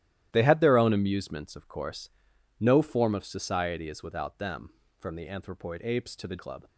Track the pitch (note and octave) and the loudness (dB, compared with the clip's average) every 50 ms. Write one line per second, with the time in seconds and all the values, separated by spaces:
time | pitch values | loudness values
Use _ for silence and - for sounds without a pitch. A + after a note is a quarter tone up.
0 | _ _ _ _ _ _ - A#2 A2+ C#3 D#3 D#3 E3 D3 B2+ A#2 A#2 A2+ G#2+ G2+ | _ _ _ _ _ _ 2 4 6 6 6 6 6 6 8 8 6 6 4 2
1 | G2+ G2 G2 G2 F#2 - - D2+ D2+ - - D2 _ _ - D#2 C#2+ D#2 - - | 2 0 0 -2 -4 -6 -8 -10 -10 -12 -14 -18 _ _ -10 -8 -8 -8 -10 -12
2 | - - _ _ _ _ _ _ _ _ _ _ G#2+ A#2 C3 D3+ D3+ - - A#2+ | -16 -18 _ _ _ _ _ _ _ _ _ _ 4 6 6 6 4 2 0 0
3 | A#2+ A2+ G#2 F#2+ - - - F#2+ - - G2 F2+ F2+ F2 F2 E2 E2 D#2 D#2 - | 2 2 0 -2 -6 -8 -10 -8 -6 -4 -2 -2 -2 -2 -4 -6 -8 -10 -10 -10
4 | - - - E2 D2 C#2+ _ _ G2+ F#2+ E2 A#1+ A#1 C#2+ _ _ _ _ _ _ | -12 -10 -8 -8 -8 -8 _ _ -8 -8 -8 -10 -12 -16 _ _ _ _ _ _
5 | - F#2+ E2 E2+ E2 D2 G2 F#2+ - - F#2 _ - F2 E2+ E2+ - A2+ A#2+ B2 | -10 -8 -8 -8 -10 -8 -10 -10 -10 -12 -14 _ -10 -10 -10 -8 -6 -4 -4 -4
6 | A#2+ - - - - F2 F2+ F2 - C2+ C2 C2 - _ _ | -4 -6 -14 -12 -10 -10 -10 -10 -10 -12 -14 -14 -16 _ _